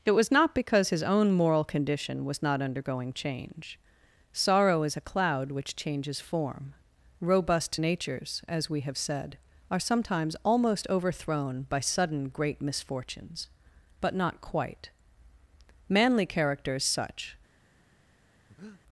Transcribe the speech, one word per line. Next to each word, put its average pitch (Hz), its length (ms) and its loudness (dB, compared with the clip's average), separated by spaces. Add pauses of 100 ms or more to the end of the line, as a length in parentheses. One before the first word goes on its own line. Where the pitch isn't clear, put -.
It 214 60 6
was 208 200 6
not 311 240 6
because 214 340 4
his 160 140 0
own 202 280 4
moral 165 320 4
condition 143 640 -2
was 139 160 -4
not 143 200 0
undergoing 131 520 -4
change. - 680 -8 (540)
Sorrow 190 500 4
is 151 140 -2
a 151 40 -8
cloud 143 500 -2
which 139 240 -6
changes 143 440 -4
form. 139 540 -4 (460)
Robust 170 600 2
natures, 160 720 -4
as 165 220 -4
we 151 120 -2
have 135 160 -6
said, 143 400 -6 (320)
are 185 100 0
sometimes 175 640 0
almost 226 440 2
overthrown 147 800 -2
by 139 120 0
sudden 156 480 -2
great 147 340 -4
misfortunes; - 840 -8 (520)
but - 140 -2
not 180 260 -2
quite. - 500 -6 (1000)
Manly 220 380 4
characters 143 580 -2
such - 520 -6 (1600)